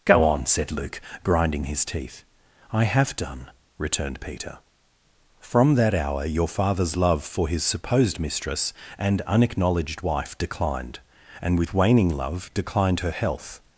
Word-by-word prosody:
"Go - - +8
on," 75 -5 +2
said - - +4
Luke, - - -6 0.2
grinding 80 -5 +1
his 70 -1 +1
teeth. - - -8 0.5
"I 110 +1 +2
have 135 +4 +2
done," 65 -2 -8 0.3
returned 65 -2 -1
Peter. - - -10 0.8
"From 130 +5 +4
that 115 -4 +3
hour 70 -4 -2
your 80 +1 -1
father's 95 -1 -1
love 85 -5 +2
for - - -2
his 85 0 -1
supposed 120 -9 +2
mistress, 75 -4 -1 0.2
and 100 -1 0
unacknowledged 90 -7 +1
wife, - - -4
declined; 65 -2 -5 0.4
and 85 0 +1
with 85 - -2
waning 95 -3 +4
love 80 +7 -6
declined 95 -3 0
her 85 -2 -2
health. - - -5
85 Hz, 145 wpm, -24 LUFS, 75-100 Hz, 0.8 s, Go